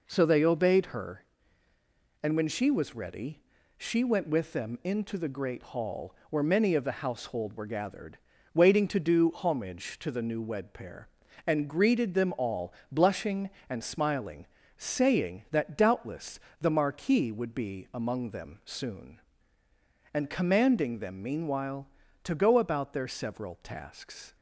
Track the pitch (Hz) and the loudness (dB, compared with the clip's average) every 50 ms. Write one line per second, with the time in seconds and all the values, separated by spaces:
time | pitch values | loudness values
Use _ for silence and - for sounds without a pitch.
0 | _ _ - - 170 151 160 151 151 165 170 151 180 180 185 190 185 - - 113 | _ _ 2 4 4 6 6 6 6 4 4 4 4 6 6 4 4 2 -8 -8
1 | 95 90 90 - _ _ _ _ _ _ _ _ _ _ _ _ _ _ _ _ | -8 -8 -10 -12 _ _ _ _ _ _ _ _ _ _ _ _ _ _ _ _
2 | _ _ _ _ - 151 156 160 160 156 - - 240 285 285 185 143 - - 113 | _ _ _ _ -2 0 2 2 0 0 0 2 2 2 4 2 0 -2 -4 -8
3 | 98 85 - 92 110 143 156 _ _ _ _ _ _ _ _ _ - - - 233 | -8 -8 -6 -6 -8 -8 -8 _ _ _ _ _ _ _ _ _ -10 -2 0 0
4 | 254 247 226 196 - - 151 160 156 - - 147 113 110 120 - _ 180 202 214 | 2 2 2 0 0 2 0 0 0 0 -4 -6 -4 -4 -8 -6 _ -2 -2 -2
5 | 202 - - 180 165 143 131 139 135 127 123 113 - - - 127 113 104 - - | -4 -4 -4 -4 -4 -4 -4 -4 -4 -4 -4 -6 -10 -10 -6 -6 -6 -4 -6 -8
6 | 78 95 - _ _ _ - 151 143 156 180 220 226 196 170 147 123 135 - - | -10 -12 -14 _ _ _ -2 0 2 2 4 4 4 4 2 2 0 -2 -6 -4
7 | - 135 120 - - - - 120 110 101 113 113 107 104 113 104 104 98 - - | -4 -4 -4 -4 -10 -6 -4 -4 -4 -4 -6 -8 -6 -4 -4 -4 -4 -6 -8 -12
8 | - - - _ _ _ _ _ _ _ _ 160 170 190 202 208 202 - - 196 | -14 -16 -16 _ _ _ _ _ _ _ _ 6 8 8 8 6 2 2 0 0
9 | 147 165 170 165 165 165 - - - 175 151 127 104 92 90 90 - - - _ | 2 4 4 6 4 4 2 0 -2 -2 -2 -2 -4 -8 -10 -10 -12 -14 -14 _
10 | - 165 120 120 113 117 117 113 113 110 110 101 92 101 _ - 101 87 92 - | -8 -6 -4 -2 -2 -2 -4 -4 -4 -4 -6 -6 -6 -10 _ -16 -14 -14 -14 -16
11 | 113 - _ _ _ _ - - - - 156 151 147 143 147 165 202 226 240 226 | -18 -20 _ _ _ _ -20 -6 -2 0 0 0 0 -2 0 2 4 4 4 2
12 | 240 196 170 190 190 185 - - 127 117 107 90 90 90 - - - _ 135 147 | 0 0 2 0 0 0 0 -2 -2 -2 -2 -4 -6 -8 -10 -20 -18 _ 4 6
13 | 170 196 190 - - 214 196 196 196 190 - - - _ 131 117 - - - - | 6 6 4 2 -4 -4 -4 -4 -6 -8 -10 -18 -10 _ -8 -8 -6 -8 -4 -2
14 | 151 151 147 135 107 95 76 73 - _ _ _ _ _ _ _ - - - - | 0 0 0 -2 -4 -8 -10 -12 -18 _ _ _ _ _ _ _ -12 -10 -2 2
15 | 254 269 262 165 104 87 90 98 - _ 156 151 - - 147 - 214 220 240 - | 2 4 4 2 0 -2 -6 -10 -10 _ -2 -2 -2 -2 2 4 4 4 4 2
16 | - 110 87 - - - - - - - - _ - 160 156 156 147 143 139 - | -2 -10 -10 -10 -12 -14 -16 -18 -20 -20 -12 _ 0 2 2 2 2 0 -2 -4
17 | - - 269 233 143 113 107 107 120 117 117 127 117 98 98 95 92 _ - 123 | 2 2 4 4 4 0 -2 -6 -6 -6 -4 -6 -6 -4 -6 -10 -10 _ -8 -4
18 | 117 120 123 127 123 110 101 92 82 71 82 - _ - - - 143 120 98 87 | -2 -2 -2 -2 -4 -6 -8 -8 -10 -12 -16 -20 _ -14 -10 -8 -8 -8 -8 -10
19 | 69 65 - _ _ _ _ _ _ _ _ _ _ _ _ _ _ _ _ _ | -14 -18 -20 _ _ _ _ _ _ _ _ _ _ _ _ _ _ _ _ _
20 | _ _ - 147 147 143 - - 180 175 190 208 247 269 254 185 151 120 117 107 | _ _ -4 -4 -4 -2 -2 -2 2 4 4 6 6 4 4 2 0 -2 -2 -6
21 | 104 92 92 95 98 123 143 156 170 151 139 135 135 139 135 139 139 _ _ _ | -6 -8 -8 -8 -6 -4 -4 -4 -2 -2 -2 -2 -4 -4 -6 -8 -10 _ _ _
22 | _ _ _ _ _ - 165 143 190 214 240 240 226 175 156 143 139 - - 143 | _ _ _ _ _ -6 -2 4 4 6 6 6 4 2 -2 -2 -2 -2 -4 -4
23 | 131 123 - - 139 110 98 - 107 92 87 _ - - - - 73 - - - | -4 -4 -6 -6 -6 -8 -6 -8 -10 -10 -10 _ -14 -12 -12 -12 -12 -14 -16 -20
24 | - - - - - - _ _ | -20 -18 -18 -18 -20 -20 _ _